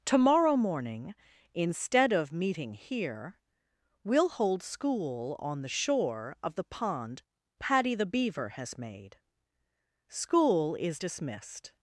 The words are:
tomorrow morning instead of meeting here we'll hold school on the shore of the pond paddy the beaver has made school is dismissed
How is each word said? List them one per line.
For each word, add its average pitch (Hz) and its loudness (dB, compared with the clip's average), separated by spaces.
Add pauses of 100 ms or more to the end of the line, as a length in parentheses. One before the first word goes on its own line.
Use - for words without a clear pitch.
tomorrow 285 6
morning 143 -2 (400)
instead 196 2
of 151 2
meeting 165 -4
here 147 -8 (640)
we'll 294 4
hold 190 0
school 147 -4
on 147 -6
the 135 -8
shore 139 0
of 165 -4
the 185 -4
pond 135 -6 (380)
paddy 254 2
the 208 0
beaver 175 -2
has - -10
made 101 -12 (920)
school 180 4
is 160 -4
dismissed - -8